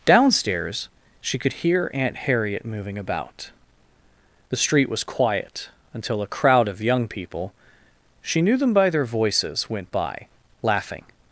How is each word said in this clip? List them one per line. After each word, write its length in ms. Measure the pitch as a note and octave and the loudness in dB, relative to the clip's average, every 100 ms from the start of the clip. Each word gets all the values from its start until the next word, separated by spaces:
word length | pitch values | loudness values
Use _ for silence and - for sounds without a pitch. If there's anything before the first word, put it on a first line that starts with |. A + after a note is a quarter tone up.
Downstairs 840 | - G3 C4+ - A2 F2 E2 A2+ - _ _ _ | 6 6 6 4 0 -2 -4 -8 -12 _ _ _
she 160 | - C3 | -6 -2
could 160 | C3+ | -4
hear 380 | - E3+ F3+ F3 | -2 0 0 -2
Aunt 240 | C3+ B2+ - | -2 -4 -2
Harriet 480 | - B2 G#2+ G2+ | -2 0 0 -4
moving 320 | A#2 G#2+ G2 G2+ | -6 -8 -6 -8
about. 540 | G2 E2+ B1+ - - _ _ _ _ _ _ _ _ _ _ | -4 -6 -6 -14 -20 _ _ _ _ _ _ _ _ _ _
The 60 | B2 | -4
street 320 | - D3+ C3 | 2 2 2
was 140 | A2+ | -2
quiet, 680 | - - A#2+ G2+ - - - _ _ | -6 0 0 0 -4 -12 -16 _ _
until 300 | A#2+ - G#2+ | -12 -6 -4
a 40 | G2+ | -4
crowd 420 | - C#3 B2+ G#2+ | 2 4 6 4
of 120 | F#2+ | 0
young 260 | G#2+ B2+ A2+ | 0 0 0
people 460 | G#2 F2 E2+ F#2 _ _ _ _ _ _ _ | -6 -8 -8 -8 _ _ _ _ _ _ _
she 200 | - E3 | -4 0
knew 160 | F3 B3+ | 2 2
them 160 | C4+ | 4
by 160 | G3+ F#3+ | 4 4
their 160 | D#3+ A#2+ | 2 0
voices 640 | A2+ A2 - E2 D#2 - | 0 0 0 -4 -6 -4
went 200 | G#2+ F2 | -6 -4
by, 380 | G2 D#2 - - _ _ _ | -4 -4 -6 -16 _ _ _
laughing. 420 | A2+ G2+ - E2 - _ _ | 0 0 -2 -14 -14 _ _